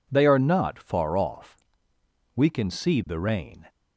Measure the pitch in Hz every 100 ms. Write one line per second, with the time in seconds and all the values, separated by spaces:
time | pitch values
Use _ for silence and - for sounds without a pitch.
0 | _ 135 143 135 135 185 85 - - 92
1 | 78 92 87 - - _ _ _ _ _
2 | _ _ _ - 156 - 98 - 175 147
3 | 95 82 98 107 76 - - _ _